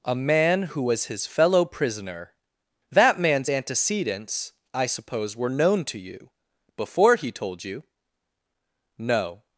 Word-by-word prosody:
'A 125 - -1
man 155 +8 +2
who 155 -5 -7
was 120 -3 0
his 105 -4 -6
fellow 175 +3 +4
prisoner.' 95 - -6 0.6
'That - - +6
man's 150 -5 +1
antecedents, 135 - -2 0.2
I - - -1
suppose, 105 -1 -5
were 125 +1 -3
known 165 +7 +2
to 110 - -7
you, 90 -1 -16 0.5
before 240 - +4
he 170 - -6
told 90 -4 -9
you?' 95 -1 -10 1.1
'No. 115 -4 -3
125 Hz, 130 wpm, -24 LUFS, 105-160 Hz, 1.1 s, That